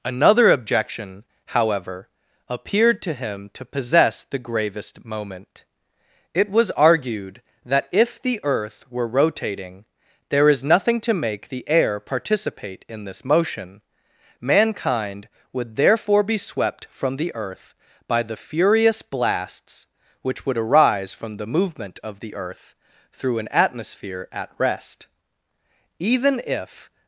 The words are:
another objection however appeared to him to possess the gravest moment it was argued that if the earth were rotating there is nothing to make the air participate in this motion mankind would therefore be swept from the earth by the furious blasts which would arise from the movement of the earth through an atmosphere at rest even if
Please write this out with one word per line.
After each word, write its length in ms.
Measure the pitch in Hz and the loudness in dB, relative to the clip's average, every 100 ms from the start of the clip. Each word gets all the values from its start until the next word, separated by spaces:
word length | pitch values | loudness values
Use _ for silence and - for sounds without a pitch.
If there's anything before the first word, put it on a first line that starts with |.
another 460 | 123 123 156 220 220 | -6 4 4 6 6
objection 720 | 143 110 117 107 - 98 95 _ _ - | 4 2 -2 -2 -8 -10 -12 _ _ -4
however 600 | 123 113 101 92 92 98 _ _ _ _ | 0 0 0 -4 -12 -12 _ _ _ _
appeared 540 | 123 - 202 233 220 | -10 -2 2 2 2
to 100 | 180 | -4
him 360 | 127 120 101 101 | -6 -6 -8 -12
to 120 | - | -14
possess 580 | 123 139 120 165 123 - | -8 -6 2 4 4 2
the 160 | - 135 | -8 -8
gravest 680 | 120 113 107 101 - - | -4 -2 -2 -6 -10 -12
moment 600 | 113 107 104 92 98 - _ _ _ _ _ _ _ | -10 -8 -8 -10 -14 -20 _ _ _ _ _ _ _
it 160 | 170 202 | 0 2
was 220 | 208 208 | 2 2
argued 680 | - 156 160 127 107 95 95 _ _ | 4 6 6 0 -6 -8 -14 _ _
that 240 | 123 135 - | -2 -2 2
if 320 | 185 240 - | 2 2 0
the 160 | 254 240 | -6 -4
earth 400 | 147 123 107 - - | -2 -2 -4 -12 -10
were 200 | 123 117 | -6 -2
rotating 760 | 123 160 - 117 95 92 92 _ _ _ _ _ | 2 0 0 -6 -6 -10 -14 _ _ _ _ _
there 200 | 143 147 | 4 4
is 140 | 135 | 4
nothing 380 | 139 180 240 233 | 2 2 2 -2
to 140 | 233 | 0
make 340 | 196 117 107 - | 0 -2 -4 -8
the 160 | 127 - | -10 0
air 300 | 165 123 104 | 2 2 -2
participate 880 | - 127 - 214 147 - 101 95 - | -4 -6 -2 -2 -2 -6 -12 -12 -12
in 160 | 110 | -12
this 200 | 101 92 | -10 -10
motion 560 | 127 160 165 - 92 101 _ _ _ _ _ _ | 2 2 2 -6 -12 -16 _ _ _ _ _ _
mankind 880 | 123 175 220 - 156 120 104 101 101 _ _ | 2 2 2 0 -2 -2 -4 -8 -16 _ _
would 220 | 127 120 | -6 -4
therefore 480 | 110 156 220 - 208 | 2 4 4 4 2
be 140 | 202 220 | 2 -2
swept 500 | - - 110 - - | -2 0 -2 -2 -20
from 260 | - 131 135 | -6 -4 -2
the 180 | 175 | -6
earth 400 | 113 101 95 - _ _ _ - | -6 -10 -10 -18 _ _ _ -2
by 160 | 120 | -2
the 140 | 110 110 | -2 -8
furious 680 | - 156 190 220 220 220 | -6 0 4 4 4 0
blasts 840 | - - 117 92 92 - - - - _ _ _ | -6 -2 0 0 -6 -12 -16 -16 -18 _ _ _
which 240 | 131 127 - | -6 -4 -2
would 120 | 117 | -2
arise 540 | 113 147 139 104 98 | 4 6 6 2 -6
from 260 | - 113 104 | -8 -10 -8
the 80 | 107 | -2
movement 520 | 151 196 - 98 - | 0 -2 -4 -12 -10
of 180 | 110 101 | -12 -10
the 140 | 113 | -10
earth 400 | 101 90 92 - _ _ _ _ | -8 -8 -10 -20 _ _ _ _
through 280 | - 131 113 | -6 -2 -2
an 100 | 110 | 0
atmosphere 800 | 156 185 120 110 - 101 92 92 | 0 0 -2 -10 -10 -10 -8 -8
at 200 | 104 95 _ | -10 -10 _
rest 520 | 127 98 - - - _ _ _ _ _ _ _ _ _ | -2 -2 -8 -14 -18 _ _ _ _ _ _ _ _ _
even 420 | 196 247 269 262 - | 0 2 2 0 -2
if 420 | 120 92 - - _ | -4 -6 -16 -20 _